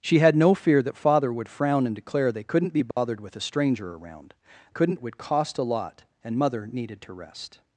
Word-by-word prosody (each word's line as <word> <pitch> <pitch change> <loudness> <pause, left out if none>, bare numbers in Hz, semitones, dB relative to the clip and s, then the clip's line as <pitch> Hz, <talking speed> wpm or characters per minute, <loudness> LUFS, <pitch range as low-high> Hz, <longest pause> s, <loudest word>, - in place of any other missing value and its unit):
She 165 - +4
had 160 0 +7
no 170 +5 +7
fear 155 -6 +4
that 135 +2 -7
Father 150 -4 +3
would 115 -2 -7
frown 140 +4 0
and 110 -3 -3
declare 130 +4 -1
they 110 -2 -10
couldn't 170 - 0
be 150 - +2
bothered 120 -3 -4
with 100 -3 -16
a - - -13
stranger 125 -11 -2
around, 80 -2 -18 0.4
couldn't 170 +2 0
it 185 - -10
would 115 -1 -10
cost 150 0 -2
a - - -1
lot 120 -2 -5 0.2
and 115 +1 -5
Mother 125 -7 -1
needed 115 -4 -9
to - - -16
rest. 90 -4 -15
125 Hz, 225 wpm, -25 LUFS, 110-150 Hz, 0.4 s, had